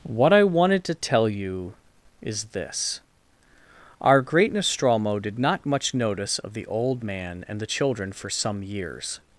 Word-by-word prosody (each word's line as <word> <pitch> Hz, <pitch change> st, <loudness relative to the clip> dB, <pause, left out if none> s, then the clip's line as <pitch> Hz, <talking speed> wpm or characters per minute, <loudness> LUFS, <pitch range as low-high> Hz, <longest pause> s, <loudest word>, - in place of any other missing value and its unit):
"What 125 Hz, -, +4 dB
I 205 Hz, 0 st, +9 dB
wanted 185 Hz, 0 st, +4 dB
to 170 Hz, -, -2 dB
tell 115 Hz, -8 st, +2 dB
you 95 Hz, -3 st, -7 dB, 0.5 s
is 110 Hz, 0 st, -5 dB
this: -, -, -3 dB, 1.0 s
Our 135 Hz, +1 st, +6 dB
great 165 Hz, -, +3 dB
Nostromo 115 Hz, -, +1 dB
did 105 Hz, +2 st, -7 dB
not 140 Hz, +2 st, +1 dB
much 140 Hz, -1 st, 0 dB
notice 105 Hz, -5 st, -1 dB
of 95 Hz, -, -13 dB
the 110 Hz, -1 st, -9 dB
old 125 Hz, +2 st, -2 dB
man 90 Hz, -4 st, -8 dB
and 105 Hz, 0 st, -8 dB
the 110 Hz, -, -7 dB
children 110 Hz, -4 st, -2 dB
for 100 Hz, -, -11 dB
some 100 Hz, -1 st, -2 dB
years. 95 Hz, -4 st, -8 dB
110 Hz, 160 wpm, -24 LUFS, 100-135 Hz, 1.0 s, I